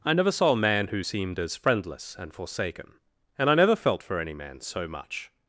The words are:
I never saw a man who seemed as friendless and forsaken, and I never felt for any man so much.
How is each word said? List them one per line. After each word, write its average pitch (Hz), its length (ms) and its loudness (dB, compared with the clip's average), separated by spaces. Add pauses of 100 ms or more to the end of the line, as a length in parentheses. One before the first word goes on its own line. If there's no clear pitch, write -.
I 156 100 2
never 185 180 4
saw 165 220 4
a 107 140 4
man 104 200 4
who 98 160 -2
seemed 92 380 -4
as 85 180 -4
friendless 95 600 -2
and 85 140 -10
forsaken, - 640 -8 (440)
and 139 120 2
I 151 60 4
never 202 200 6
felt 107 260 0
for 90 200 -4
any 80 120 -6
man 71 280 -12
so 87 260 -8
much. - 420 -12 (180)